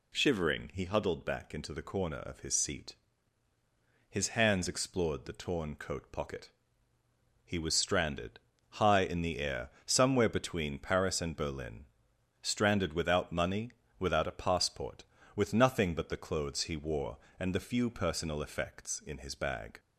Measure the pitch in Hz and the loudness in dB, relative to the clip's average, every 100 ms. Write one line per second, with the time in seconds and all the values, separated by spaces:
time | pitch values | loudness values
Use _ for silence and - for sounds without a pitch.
0 | _ - 156 107 82 62 62 92 87 104 | _ 0 2 4 2 0 -4 -6 0 2
1 | 98 76 71 64 - 80 73 71 - 101 | 2 -2 -2 -6 -6 -10 -8 -10 -6 -4
2 | 87 65 - 62 69 - - 71 - - | -2 -4 -10 -12 -4 -2 -2 -6 -10 -20
3 | _ _ _ _ _ _ _ _ _ _ | _ _ _ _ _ _ _ _ _ _
4 | _ 107 95 - 110 95 87 - - 95 | _ -4 -2 4 4 4 0 -4 -6 0
5 | 82 71 - - - 87 78 73 - 69 | 0 -2 -8 -10 -4 -4 -4 -8 -8 -8
6 | - - 73 - - _ _ _ _ _ | -6 -8 -6 -10 -14 _ _ _ _ _
7 | _ _ _ _ _ 87 80 - - 95 | _ _ _ _ _ -4 0 0 2 0
8 | 78 65 57 - _ _ _ - 107 101 | 0 -4 -10 -16 _ _ _ 2 6 6
9 | 95 87 82 67 73 62 58 - - - | 4 0 -2 -2 -2 -2 -6 -14 0 4
10 | 131 135 107 92 - 87 76 69 - 92 | 4 6 4 2 -4 -4 -4 -4 0 2
11 | 95 - 85 78 73 67 60 55 - _ | 2 0 -4 -2 -4 -4 -10 -12 -18 _
12 | _ _ _ _ - - 104 101 92 80 | _ _ _ _ -6 2 4 4 2 2
13 | 82 90 - 85 87 101 120 _ _ _ | 4 4 4 0 0 0 -6 _ _ _
14 | 90 80 85 - - 90 - - 60 - | 2 2 2 -2 2 2 2 -2 -10 -10
15 | - _ - - 101 107 131 - 92 80 | -20 _ -10 -2 2 6 4 6 2 0
16 | - 82 - 80 71 69 - 80 76 73 | -4 -6 -2 -2 -2 -4 -4 -4 -2 -2
17 | 67 - - - 92 90 - 123 120 - | -4 -10 -20 -6 -2 -2 -2 0 0 0
18 | 87 80 80 76 73 - 71 - - - | -2 -2 -4 -4 -4 -4 -6 -8 -10 -10
19 | - 69 67 - 69 60 55 - _ | -8 -12 -10 -4 -4 -4 -10 -18 _